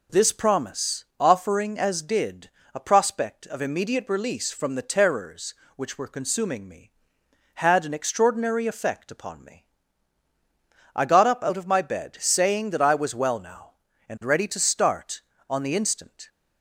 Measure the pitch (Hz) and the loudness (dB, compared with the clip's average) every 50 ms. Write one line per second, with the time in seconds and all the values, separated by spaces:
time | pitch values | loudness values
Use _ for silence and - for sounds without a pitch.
0 | _ _ 143 185 220 - - - - 214 202 175 123 98 - - - - - - | _ _ 2 2 2 2 0 0 0 2 2 2 0 -4 -8 -6 -6 -6 -6 -8
1 | - _ _ _ 139 160 185 185 - 208 202 202 208 208 214 - 180 202 185 165 | -12 _ _ _ 4 4 4 4 2 -4 -2 -2 -4 -6 -4 -2 -2 -2 -2 -4
2 | 156 151 220 208 143 101 92 92 - - _ _ _ _ _ 131 - - 202 196 | -4 -2 -2 -2 -2 -2 -6 -12 -20 -20 _ _ _ _ _ -14 2 6 6 6
3 | 190 - - - 131 107 _ _ - - 143 131 143 135 143 170 208 208 247 262 | 6 4 -4 -4 -6 -6 _ _ -14 -12 -8 -6 -6 -4 -2 -4 -2 -2 -2 -4
4 | - - 196 196 220 247 180 113 - - - - 156 135 135 127 - - - 196 | -2 -2 -4 -2 -2 -4 -4 -4 -6 -8 -4 -4 -4 -4 -4 -6 -6 -2 2 4
5 | 202 185 143 110 92 78 80 - - - - _ _ _ _ - 135 - - - | 4 4 4 -2 -8 -10 -14 -14 -14 -14 -14 _ _ _ _ -10 -10 -10 -8 -12
6 | 135 113 - 139 131 - - 226 226 190 139 104 98 92 85 80 78 _ _ _ | -12 -10 -10 -10 -6 -6 -4 -4 -2 -4 -4 -8 -10 -16 -20 -20 -20 _ _ _
7 | _ _ _ _ _ _ _ _ _ _ _ - 160 170 180 185 156 151 147 151 | _ _ _ _ _ _ _ _ _ _ _ 2 4 6 6 6 2 -2 -8 -6
8 | - - - - 220 240 226 226 233 226 226 233 233 220 208 - - 175 110 - | -6 -6 0 2 2 2 2 0 -4 -2 -2 -2 -4 -4 -6 -4 -4 -4 -4 -4
9 | _ - 113 - - 95 82 71 65 69 - 87 _ _ _ _ _ _ _ _ | _ -20 -20 -14 -12 -12 -12 -14 -20 -20 -20 _ _ _ _ _ _ _ _ _
10 | _ _ _ _ _ _ _ _ _ _ _ _ _ _ _ _ _ _ _ 110 | _ _ _ _ _ _ _ _ _ _ _ _ _ _ _ _ _ _ _ -4
11 | 139 135 165 180 214 240 247 247 - - 175 190 175 185 190 190 185 139 110 92 | 2 6 8 8 8 6 2 0 -2 -4 -4 -4 -2 0 0 0 0 -2 -6 -6
12 | 151 131 - - - - - - 180 196 202 214 220 214 170 143 143 143 151 147 | -6 -10 -14 -6 -2 0 2 2 2 2 2 -2 -4 -4 0 2 4 4 4 2
13 | 147 135 - 117 131 131 120 107 90 90 90 82 - - _ _ _ _ _ _ | 0 -4 -2 -2 -2 -2 -2 -4 -8 -16 -20 -20 -20 -20 _ _ _ _ _ _
14 | _ - 113 110 113 123 143 170 208 202 - 196 - - - - 208 156 110 - | _ -16 -14 -10 0 0 0 0 0 -4 -4 -2 -2 -2 2 2 2 2 2 -2
15 | - - - - _ _ _ _ _ _ 131 135 139 139 147 202 220 - - - | -8 -14 -14 -14 _ _ _ _ _ _ -4 -4 -2 -2 -2 -2 -2 -2 -4 -6
16 | 85 - _ _ - _ _ _ _ _ _ _ | -8 -20 _ _ -20 _ _ _ _ _ _ _